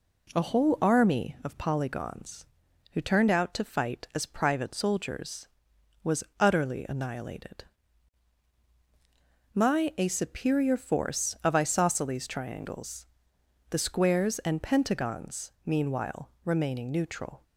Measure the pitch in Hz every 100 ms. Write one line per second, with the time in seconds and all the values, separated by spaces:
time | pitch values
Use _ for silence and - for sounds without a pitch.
0 | _ _ - 170 165 233 302 - 190 240
1 | 220 127 - - 151 - 165 151 139 -
2 | 69 - - - - _ _ _ _ -
3 | - 190 220 175 175 - 214 - 120 -
4 | - 151 - - 147 139 127 - 202 202
5 | - - - - - _ _ _ _ _
6 | 160 156 - _ 202 185 135 127 - 135
7 | 131 120 113 - - - - _ _ _
8 | _ _ _ _ _ _ _ _ _ _
9 | _ _ _ _ _ 196 233 311 320 -
10 | 185 - 175 - 254 277 269 254 - 151
11 | - - - - 165 156 151 - 175 -
12 | 135 127 - - 127 107 104 - - -
13 | - _ _ _ _ _ _ 156 - -
14 | 180 180 202 - 165 160 - 269 269 196
15 | 120 113 - - - _ - 156 143 131
16 | - - - _ 170 165 147 123 120 156
17 | 165 - - - _